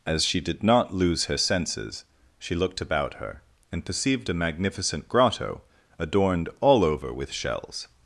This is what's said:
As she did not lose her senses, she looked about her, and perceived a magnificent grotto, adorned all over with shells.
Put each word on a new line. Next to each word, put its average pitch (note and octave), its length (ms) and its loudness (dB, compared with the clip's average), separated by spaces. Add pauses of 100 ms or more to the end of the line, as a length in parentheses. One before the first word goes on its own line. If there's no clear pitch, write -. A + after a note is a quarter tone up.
As D#2+ 200 0
she - 140 0
did D#2+ 240 -4
not A2+ 300 4
lose F2+ 320 2
her D2 120 -2
senses, D2+ 640 -2 (360)
she - 160 -6
looked F2+ 260 -2
about D2 340 -2
her, G#1 280 -10 (280)
and F2 140 -6
perceived A#2+ 440 -2
a F#2 40 -2
magnificent E2+ 760 -2
grotto, A2 540 2 (380)
adorned F2+ 500 2 (100)
all B2+ 240 6
over C#2 300 0
with C2+ 180 -6
shells. - 560 -6 (180)